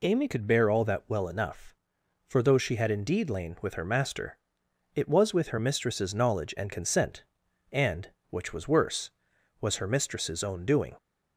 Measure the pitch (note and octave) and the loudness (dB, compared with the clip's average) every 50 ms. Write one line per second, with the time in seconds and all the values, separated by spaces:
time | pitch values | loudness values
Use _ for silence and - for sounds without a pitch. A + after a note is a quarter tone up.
0 | - F3 G#3+ B3+ D4 C4 - B2 G#2 G#2 A#2 A#2 A2+ G#2 G#2 A2+ A2+ G#2+ G2 - | 2 2 2 2 0 0 -2 -4 2 4 4 6 6 4 4 2 2 0 -2 -2
1 | _ _ A2 G#2 F#2+ F2 E2+ G#2+ G#2+ D2 - - - - _ _ _ _ _ _ | _ _ -2 -2 -2 -2 -2 -4 -4 -4 -6 -12 -18 -20 _ _ _ _ _ _
2 | _ _ _ _ _ _ - C3 A#2+ C#3 C3+ B2+ - - B2+ G#2+ A2+ A2 G#2 G#2 | _ _ _ _ _ _ 0 4 6 6 6 4 4 0 -2 0 0 0 0 0
3 | G2+ C#3+ E3+ G#3+ A3+ D3+ G2+ F#2 F2 E2 E2+ - - F#2+ - - E2 F#2 A2+ C3+ | 0 0 0 0 0 -2 -2 -4 -4 -6 -8 -6 -6 -6 -4 -4 -2 0 0 0
4 | C#3 - - - - - - _ _ _ _ _ _ _ _ _ _ _ _ D3+ | 0 -2 -4 -8 -8 -8 -10 _ _ _ _ _ _ _ _ _ _ _ _ -4
5 | C3+ - D3 F#3 G#3+ G#3+ - F3+ - - - A2+ A2 C3 C#3 - - B2 - - | 0 2 4 4 4 4 2 0 0 0 -2 0 0 0 -2 -2 -4 -4 -2 -2
6 | G2+ F2+ G2+ G#2+ B2 B2 G#2+ F2 D2+ - - - G2 G2 - - E2+ - - F#3 | -4 -2 0 2 2 2 2 0 -4 -6 -6 -6 -6 -6 -6 -6 -4 0 2 2
7 | B2 - - - - _ _ _ _ _ _ _ _ _ - C3+ C#3+ A2 D#2+ E2 | 0 0 -4 -18 -20 _ _ _ _ _ _ _ _ _ 0 0 0 2 0 -4
8 | F#2+ - _ _ _ _ - F2+ - - - E2 D#2+ - D3+ D#3+ - - - - | -8 -12 _ _ _ _ -8 -6 -6 -6 -10 -8 -2 2 4 4 4 2 -2 -8
9 | - - _ _ _ _ _ _ _ _ _ _ - G#2+ - - G#2 F#2+ A#2 C#3+ | -8 -10 _ _ _ _ _ _ _ _ _ _ -2 -2 -2 -2 -2 0 0 0
10 | - - - - - - D#2+ E2 G2+ G2+ F#2+ F2 F2 G#2+ D3 C#3+ F2 B1 - - | 0 -2 -4 -6 -6 -6 -4 -4 -4 -6 -6 -4 0 2 2 2 2 -2 -8 -18
11 | _ _ _ _ _ _ _ | _ _ _ _ _ _ _